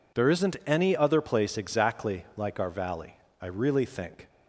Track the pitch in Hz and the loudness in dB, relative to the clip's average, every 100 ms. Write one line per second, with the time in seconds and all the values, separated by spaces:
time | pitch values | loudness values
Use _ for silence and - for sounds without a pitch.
0 | _ 120 127 170 196 147 - 151 190 160 | _ 2 4 4 0 -2 0 2 2 4
1 | 147 156 - 117 104 - 95 113 104 - | 4 4 2 0 0 -2 -4 0 0 0
2 | 110 92 - - 104 - 92 87 90 82 | -6 -6 -10 -6 -6 -4 -6 -4 -6 -8
3 | 80 - _ _ 92 92 135 139 123 - | -12 -20 _ _ -10 -4 0 0 -2 -6
4 | 87 82 - _ | -12 -14 -20 _